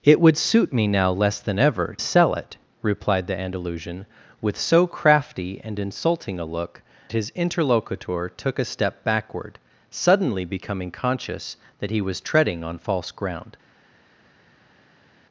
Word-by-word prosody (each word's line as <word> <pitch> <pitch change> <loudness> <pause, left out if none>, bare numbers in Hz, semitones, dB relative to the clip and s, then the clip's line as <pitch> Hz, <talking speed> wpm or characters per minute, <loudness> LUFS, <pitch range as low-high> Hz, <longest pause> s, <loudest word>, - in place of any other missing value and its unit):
"It 150 +1 +8
would 160 -2 +7
suit 225 -2 +3
me 110 -4 +2
now 95 -2 +3
less 100 +2 +1
than 100 -1 -3
ever 120 - +2
sell - - +4
it," - - -9 0.3
replied 100 -3 0
the 95 -1 -3
Andalusian, 90 -1 -6 0.4
with 105 -2 -2
so 170 +2 +5
crafty 150 - +2
and 105 -2 -8
insulting 100 - -2
a 85 - -4
look 85 +1 -7 0.3
his 110 -2 -2
interlocutor 125 - -1
took - - -5
a - - +1
step - - -3
backward, 110 0 -3 0.3
suddenly 175 - +3
becoming 95 0 -6
conscious 125 +5 -4 0.2
that 100 - -4
he 110 -1 0
was 95 -1 -4
treading 150 - +2
on 85 +1 -7
false 90 0 -3
ground. - - -7
100 Hz, 140 wpm, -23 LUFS, 90-135 Hz, 0.4 s, It